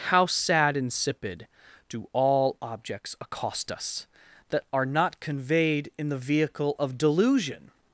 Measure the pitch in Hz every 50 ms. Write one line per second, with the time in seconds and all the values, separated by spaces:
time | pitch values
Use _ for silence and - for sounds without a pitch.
0 | - - 185 180 185 175 - - - - 170 160 151 147 143 143 131 123 - -
1 | - 143 131 _ - 101 90 82 - _ _ _ - - - - _ _ - 113
2 | - - - 123 131 135 139 135 135 135 - _ - 117 113 110 - - 101 101
3 | - - - _ - _ - - - 107 - - - - - - - - - -
4 | - _ _ - - - - - _ _ - 147 _ _ - 135 131 131 139 156
5 | 175 185 - _ - 156 147 139 131 127 160 165 165 160 151 147 147 - _ -
6 | 151 147 143 131 123 131 147 151 156 147 _ - 147 143 143 - 147 135 127 120
7 | 151 151 147 170 214 254 277 269 175 135 117 - - - _ _ _ _